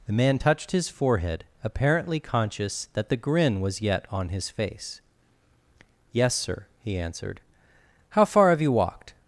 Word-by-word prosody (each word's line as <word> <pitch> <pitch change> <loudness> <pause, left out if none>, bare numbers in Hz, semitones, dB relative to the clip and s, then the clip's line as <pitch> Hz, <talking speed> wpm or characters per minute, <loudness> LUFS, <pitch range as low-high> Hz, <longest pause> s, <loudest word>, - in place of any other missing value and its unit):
The 105 - -4
man 130 +4 +3
touched 150 +3 +1
his 180 -3 0
forehead, 90 -10 -1 0.2
apparently 155 +8 0
conscious 105 -7 -3
that 105 - -4
the 135 - +1
grin 140 - +1
was 95 +1 -3
yet 100 -4 -1
on 95 -3 -4
his 95 0 -5
face. - - -7 1.1
"Yes, 125 +1 +3
sir," 125 -5 -3
he 100 -4 -5
answered. 85 -1 -8 0.7
"How 210 0 +7
far 200 -3 +7
have 165 -2 +3
you 145 -4 +3
walked?" 110 - -1
120 Hz, 155 wpm, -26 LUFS, 100-150 Hz, 1.1 s, How